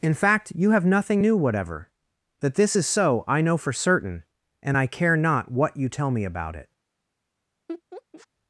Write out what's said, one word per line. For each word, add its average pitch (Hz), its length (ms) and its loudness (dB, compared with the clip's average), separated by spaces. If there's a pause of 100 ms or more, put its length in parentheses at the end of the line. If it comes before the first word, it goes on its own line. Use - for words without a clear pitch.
In 160 140 0
fact, 208 400 0
you 190 160 2
have 202 140 4
nothing 202 380 2
new 220 140 4
whatever. 98 540 -2 (500)
That 139 160 -2
this 208 220 2
is 180 120 0
so, 147 400 0
I 143 140 0
know 165 160 2
for 139 160 -4
certain, 98 500 -2 (380)
and 135 160 -2
I 135 100 2
care 165 300 0
not 156 340 0
WHAT 139 280 -2
you 131 100 -2
tell 139 220 -4
me 113 160 -2
about 82 280 -8
it. 76 140 -16 (1800)